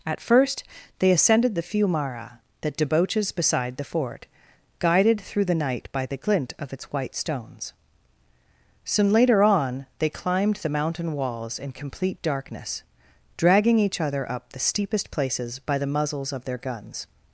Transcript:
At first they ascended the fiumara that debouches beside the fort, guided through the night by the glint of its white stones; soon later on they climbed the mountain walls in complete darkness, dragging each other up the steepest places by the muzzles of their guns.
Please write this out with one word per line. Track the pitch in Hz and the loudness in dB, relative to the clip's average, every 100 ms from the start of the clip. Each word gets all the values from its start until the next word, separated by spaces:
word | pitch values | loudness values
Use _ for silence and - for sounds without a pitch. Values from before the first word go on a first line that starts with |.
At | - 156 | -4 -6
first | - 240 269 - - - - _ | 4 4 4 -2 -12 -20 -20 _
they | 190 | 2
ascended | 180 - 220 240 | 4 4 4 2
the | 185 | -2
fiumara | - 208 202 160 139 123 117 120 _ _ | -2 0 2 0 -2 -6 -12 -16 _ _
that | 151 - | -6 -2
debouches | 147 156 190 214 202 | 0 2 2 0 -2
beside | - 160 143 123 127 | -2 0 0 -2 -6
the | |
fort, | 143 165 127 - - _ _ _ _ _ | -4 -4 -4 -8 -16 _ _ _ _ _
guided | 170 175 208 214 | 2 4 4 2
through | - 202 | -2 0
the | 180 | 2
night | 165 143 127 - | 2 0 -4 -4
by | 135 131 | -6 -4
the | 135 | -4
glint | - 196 127 - | 0 0 0 -8
of | 139 | -8
its | 135 - | -8 -6
white | 139 131 | -6 -4
stones; | - - 135 113 110 - _ _ _ _ _ _ _ _ _ _ _ | -6 -4 -4 -6 -14 -16 _ _ _ _ _ _ _ _ _ _ _
soon | - - 202 | -4 0 4
later | 214 247 208 | 6 6 6
on | 208 185 131 127 139 _ | 6 4 2 -4 -10 _
they | 156 | -2
climbed | - 180 185 202 208 | -2 -2 2 2 0
the | 151 | -2
mountain | 147 156 165 165 | 0 -2 -2 -4
walls | 147 131 117 113 - | -2 -4 -4 -8 -8
in | 139 | -10
complete | - 143 - 190 - | -8 -10 -4 -4 -2
darkness, | 160 139 - 110 - - _ _ _ _ _ - | -2 -4 -6 -12 -8 -10 _ _ _ _ _ 0
dragging | 170 196 214 226 | 4 6 6 4
each | 208 - | 2 0
other | 151 139 - | -2 -2 -4
up | 127 _ | -6 _
the | - | -4
steepest | - - - 107 - | -2 -2 -2 -4 -4
places | - 131 - 120 123 | -2 -2 -2 -6 -8
by | - 139 | -4 -2
the | 139 | 0
muzzles | 147 147 147 139 | 0 -2 -4 -6
of | 135 | -6
their | 131 123 | -6 -6
guns. | 135 113 110 - - _ _ | -6 -8 -10 -14 -14 _ _